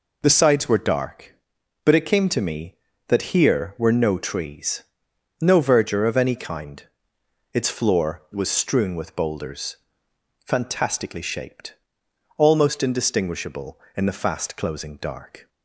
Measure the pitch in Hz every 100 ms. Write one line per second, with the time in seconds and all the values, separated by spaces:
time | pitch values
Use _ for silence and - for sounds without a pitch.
0 | _ _ 147 - 156 147 - 107 - 76
1 | 67 - - _ _ _ _ _ - 156
2 | 160 202 190 - 90 78 85 _ _ _
3 | - 120 - 185 135 73 95 - 117 120
4 | 117 92 - 98 76 73 - - _ _
5 | _ _ _ _ 170 185 135 123 107 101
6 | 113 120 127 120 - 80 76 71 - _
7 | _ _ _ _ _ 123 - - 110 90
8 | 78 85 _ 101 92 - - 135 98 87
9 | 78 - 80 76 69 71 - - _ _
10 | _ _ _ _ - 123 120 - - -
11 | 98 85 - - 67 - - _ _ _
12 | _ _ _ - 151 156 147 - 131 127
13 | - 107 92 82 82 71 69 - _ -
14 | 98 92 104 78 - - 90 76 76 73
15 | 78 67 - - _ _